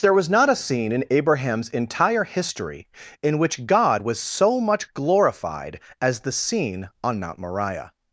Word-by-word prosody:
There 195 -1 +6
was 190 -4 +3
not 235 +8 +6
a 270 - +5
scene 120 - -2
in 125 +3 -1
Abraham's 135 -6 +1
entire 120 - +1
history 170 - -6 0.3
in 150 +1 +1
which 155 -6 -1
God 105 - +4
was 115 +2 -4
so 215 - +2
much 210 -2 -1
glorified 140 - 0 0.2
as 130 -3 0
the 135 - -5
scene 125 - -2
on 120 -3 -2
Mount 85 -3 -9
Moriah. 95 +2 -6
130 Hz, 160 wpm, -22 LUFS, -, 0.3 s, There